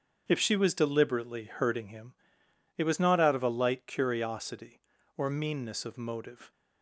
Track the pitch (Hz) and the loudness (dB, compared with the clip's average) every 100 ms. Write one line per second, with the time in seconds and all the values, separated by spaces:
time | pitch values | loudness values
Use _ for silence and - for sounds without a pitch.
0 | _ _ - 175 - 202 196 - 147 147 | _ _ 0 2 2 2 2 2 2 4
1 | 143 123 120 117 107 - 123 117 104 110 | 2 2 -4 -10 -10 0 0 0 -6 -14
2 | 117 _ _ _ _ _ _ - 160 160 | -16 _ _ _ _ _ _ -2 -2 2
3 | 180 180 156 131 123 117 123 127 - - | 4 6 6 4 0 2 0 0 -6 -2
4 | 131 117 113 113 - 120 117 _ _ _ | 0 0 -2 -6 -10 -12 -14 _ _ _
5 | _ - 139 143 151 147 117 101 117 113 | _ -6 -4 -2 -4 -4 -6 -8 -10 -8
6 | 117 117 117 123 - _ _ _ | -8 -8 -10 -18 -20 _ _ _